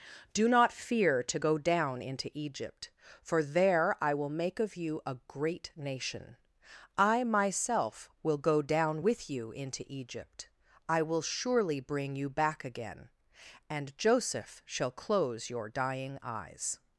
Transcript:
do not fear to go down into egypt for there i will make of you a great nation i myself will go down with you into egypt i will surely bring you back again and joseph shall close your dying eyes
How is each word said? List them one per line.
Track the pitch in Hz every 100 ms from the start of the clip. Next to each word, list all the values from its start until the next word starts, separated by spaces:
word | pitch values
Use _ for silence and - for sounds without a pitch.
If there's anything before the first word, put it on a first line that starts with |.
| - - -
do | 202 226
not | 247 240
fear | - - 233 180 131
to | - 151
go | 156 156
down | 156 170 147 123
into | 123 131 135
egypt | 147 147 139 107 _ - _ - -
for | - 165
there | 143 156 190 170 175 -
i | 147
will | 147 143
make | 156 175 -
of | 214 180
you | 165 156
a | - 131 -
great | 135 156 180 -
nation | - 139 131 - 107 - - _ _ - - - -
i | 202 233
myself | 247 208 202 - - 226 113 - - _
will | 160 147
go | 160 151
down | 139 151 156 156
with | 185 240 -
you | 131 113
into | 127 135 - -
egypt | 135 123 117 - - - _ _ _ -
i | 165
will | 156 165
surely | - - 247 247 185 143
bring | 131 147 139
you | 139 139
back | 135 156 151
again | 135 117 110 - - _ _ _ - - _
and | 151 139 -
joseph | 214 247 - 123 - -
shall | - - 131
close | - - 208 139 113 -
your | 120
dying | 107 135 131 131 135 139
eyes | 123 110 85 - - - _